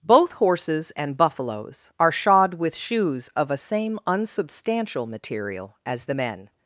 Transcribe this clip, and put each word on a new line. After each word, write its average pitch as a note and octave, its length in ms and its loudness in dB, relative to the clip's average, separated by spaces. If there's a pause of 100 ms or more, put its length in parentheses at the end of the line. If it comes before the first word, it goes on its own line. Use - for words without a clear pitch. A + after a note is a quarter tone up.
Both C4+ 300 6
horses E3+ 600 0
and D3 260 -6
buffaloes B2+ 800 -2
are E3 100 6
shod F#3+ 440 4
with E3 200 -2
shoes E3 640 -2
of C#3+ 160 0
a C#3 60 0
same A3 500 -4
unsubstantial G3+ 1000 -2
material G2+ 680 -8 (100)
as B2+ 200 -6
the C#3 100 -4
men. A2 380 -6 (140)